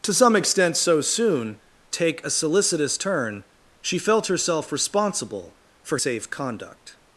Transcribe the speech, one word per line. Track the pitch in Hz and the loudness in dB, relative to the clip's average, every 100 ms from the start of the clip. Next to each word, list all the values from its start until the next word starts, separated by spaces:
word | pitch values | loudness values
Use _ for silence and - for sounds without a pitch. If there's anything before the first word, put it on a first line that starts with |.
To | - | 0
some | 190 247 | 6 6
extent | 214 - - 180 - | 6 2 2 2 2
so | - 160 | 2 2
soon | 135 - 226 147 110 107 _ _ _ | 2 0 2 2 -2 -8 _ _ _
take | - 170 147 | -2 -2 -2
a | 147 | -4
solicitous | - 160 185 202 165 139 - | -2 2 2 2 0 -2 -2
turn | 190 175 113 104 - _ _ _ | -2 -2 -2 -6 -14 _ _ _
she | - 180 | -4 -2
felt | 214 220 208 | 2 2 2
herself | 175 - 160 - | -2 0 -2 -2
responsible | 143 - 202 208 - 113 101 85 _ _ _ | -4 0 0 0 -4 -8 -10 -12 _ _ _
for | - 143 | -6 -2
safe | 139 113 - | -2 -4 -8
conduct. | - 135 104 90 - - - _ | -8 -8 -8 -14 -18 -20 -20 _